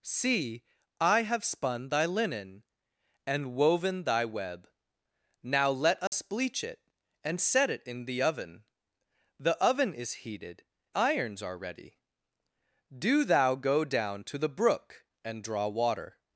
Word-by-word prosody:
See, 130 - 0 0.4
I 210 +8 +5
have 230 0 -2
spun 130 -1 -2
thy 150 +2 +3
linen 110 - -3 0.6
and 140 -2 -2
woven 175 +7 +2
thy 115 -6 +2
web: 95 -6 -8 0.8
now 140 +2 +3
let 135 +6 +2
us 195 +1 -1
bleach 255 - -2
it 470 0 -9 0.4
and 165 +4 -3
set 260 +9 +5
it - - -4
in 125 -1 -9
the 130 0 -4
oven. 105 - -1 0.7
The 165 +4 0
oven 260 -6 +4
is 120 -4 -7
heated 105 -6 -11 0.3
irons 105 -1 +1
are 90 -1 -7
ready; 90 -2 -12 0.9
do 245 - +3
thou 130 - +5
go 135 +3 +1
down 105 -8 -2
to 140 - -8
the 155 0 0
brook 135 - 0 0.2
and 110 -2 -8
draw 105 -1 -2
water." 115 +3 -2
135 Hz, 140 wpm, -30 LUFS, 115-180 Hz, 0.9 s, I